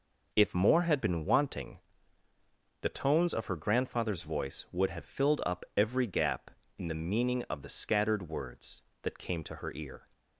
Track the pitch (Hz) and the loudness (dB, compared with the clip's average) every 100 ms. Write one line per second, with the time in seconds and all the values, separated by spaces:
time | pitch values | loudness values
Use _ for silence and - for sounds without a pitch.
0 | _ _ _ - 101 90 101 160 170 143 | _ _ _ 2 4 6 6 4 4 2
1 | 104 85 80 127 143 - 58 - _ _ | 2 0 2 2 2 -4 -8 -14 _ _
2 | _ _ _ _ _ _ _ _ - - | _ _ _ _ _ _ _ _ -6 -2
3 | 135 156 175 - - 87 - 117 131 120 | 2 4 2 -2 -4 -4 0 0 0 -2
4 | 110 90 78 78 69 - - 90 95 87 | -2 -2 -2 -2 -2 -4 -6 0 0 0
5 | - - 143 151 - 90 - - 110 127 | -10 0 2 2 0 -4 -2 0 2 2
6 | 120 85 76 65 - - _ - 87 80 | 0 2 0 0 -8 -20 _ -6 -4 -2
7 | 82 107 123 123 - - - - - 104 | 0 0 2 -2 -4 -6 -4 -4 0 0
8 | 107 107 82 78 65 60 - - _ _ | 2 0 -2 -4 -6 -10 -12 -12 _ _
9 | 90 - - 85 78 82 80 76 69 64 | -6 -6 -4 -4 -4 -8 -8 -6 -8 -10
10 | _ _ _ | _ _ _